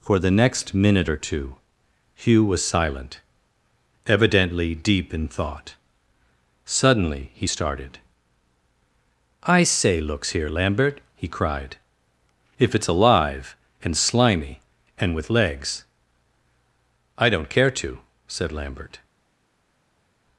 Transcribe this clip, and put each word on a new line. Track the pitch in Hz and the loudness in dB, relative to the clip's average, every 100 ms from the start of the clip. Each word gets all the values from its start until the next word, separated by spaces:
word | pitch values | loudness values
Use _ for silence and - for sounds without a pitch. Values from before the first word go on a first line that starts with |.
For | - 98 | 0 0
the | 92 | 4
next | 98 123 - - | 4 2 0 -4
minute | 98 101 98 80 | 2 4 4 0
or | 76 | -4
two | - 78 67 67 _ _ _ _ _ | -4 -6 -6 -14 _ _ _ _ _
Hugh | _ - 113 | _ 4 4
was | 104 87 | 4 0
silent, | - 87 80 67 67 - _ _ _ _ _ _ _ _ - | 0 0 0 -4 -12 -18 _ _ _ _ _ _ _ _ 0
evidently | 104 107 98 90 87 85 | 4 4 4 2 -2 -4
deep | 80 107 95 85 | -2 0 0 0
in | 82 78 | -6 -6
thought. | - 76 69 - - _ _ _ _ _ _ _ _ | -6 -8 -8 -18 -20 _ _ _ _ _ _ _ _
Suddenly | - - 135 120 82 71 69 | -8 0 2 2 0 -4 -10
he | - | -8
started. | 95 - 80 67 65 - _ _ _ _ _ _ _ _ _ _ _ _ _ _ | -6 -4 -4 -4 -10 -20 _ _ _ _ _ _ _ _ _ _ _ _ _ _
"I | - 175 | 2 4
say, | 170 - 110 85 | 4 2 2 0
looks | 76 73 - | -2 -6 -6
here, | 90 76 | -4 -4
Lambert!" | 80 95 101 139 139 _ | 0 0 2 -2 -2 _
he | _ 90 | _ -12
cried. | - 85 71 69 - _ _ _ _ _ _ _ _ | -4 -4 -4 -10 -18 _ _ _ _ _ _ _ _
"If | 120 | 0
it's | 110 - | 0 0
alive, | 85 117 101 73 69 69 - _ _ | 4 6 4 2 -6 -16 -20 _ _
and | 92 82 | -6 -2
slimy, | - 117 123 90 71 - _ _ _ - | 0 2 2 2 -4 -14 _ _ _ -6
and | 92 | -4
with | 80 78 | -4 -2
legs, | 117 95 71 67 - _ _ _ _ _ _ _ _ _ _ _ _ _ - | 0 0 -4 -10 -12 _ _ _ _ _ _ _ _ _ _ _ _ _ -2
I | 120 | 0
don't | 92 78 | 0 0
care | 127 131 | 2 2
to," | 127 69 64 _ _ _ | 0 -8 -12 _ _ _
said | - 82 | -8 -6
Lambert. | 76 69 67 - - _ _ _ _ _ _ _ _ _ _ _ _ _ | -6 -10 -12 -18 -20 _ _ _ _ _ _ _ _ _ _ _ _ _